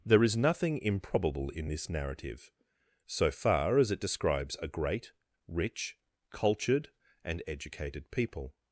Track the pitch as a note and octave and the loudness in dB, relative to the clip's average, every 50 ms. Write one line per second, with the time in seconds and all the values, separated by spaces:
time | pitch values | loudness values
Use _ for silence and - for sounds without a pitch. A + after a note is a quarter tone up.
0 | _ A2 A2+ G#2+ A#2 A2+ G#2+ A#2 B2 D#3 F3 - F3+ E3 D3+ - - G#2+ G2+ G2 | _ 8 8 8 8 6 4 2 2 2 2 2 -2 -2 -2 0 0 0 0 0
1 | - - - G#2+ F2+ D#2+ C2+ C#2 C2+ C#2 - D#2+ D#2+ C#2+ D2+ C#2+ - - E2+ D2+ | -2 0 0 2 2 2 0 0 -4 -4 -4 -6 -4 -4 -6 -6 -4 -4 -4 -4
2 | C#2 C#2 C#2 - - C#2 A1+ A#1+ - - _ _ _ _ _ _ _ _ _ _ | -2 -4 -6 -6 -8 -10 -10 -10 -16 -20 _ _ _ _ _ _ _ _ _ _
3 | _ - - - - D2+ - - - A#2 F#2 D2 C#2+ E2+ A#2+ C#3+ C3 G#2 G2+ - | _ -12 0 2 2 2 2 0 2 2 2 4 2 4 4 4 4 4 2 -2
4 | - F#2+ - - - E2+ D2 C#2 C#2 C2+ - - - D2+ - D#2+ D2 C#2+ F2 A#2+ | -2 -6 -4 0 2 2 2 2 -2 -6 -8 -8 -8 -8 -4 -4 -2 -2 -2 -4
5 | - - _ _ _ _ _ _ _ - E2 E2+ F2 A#2 _ - - - - _ | -6 -12 _ _ _ _ _ _ _ -6 -4 -2 -2 -2 _ -8 -10 -10 -10 _
6 | _ _ _ _ _ _ - - - G#2 G#2 - - - B2+ D3 D3+ - _ _ | _ _ _ _ _ _ -8 0 0 0 2 2 0 0 0 0 0 -8 _ _
7 | _ _ _ _ _ E2+ E2+ E2 - - D2+ C#2+ - D2+ - - D#2 C#2+ C#2+ D#2 | _ _ _ _ _ -6 -6 -6 -6 -8 -8 -8 -10 -14 -10 -8 -8 -8 -8 -10
8 | C#2+ _ - B2+ A#2+ - - D#2+ C2+ C2 _ _ _ _ | -14 _ -4 -4 -4 -4 -6 -10 -12 -12 _ _ _ _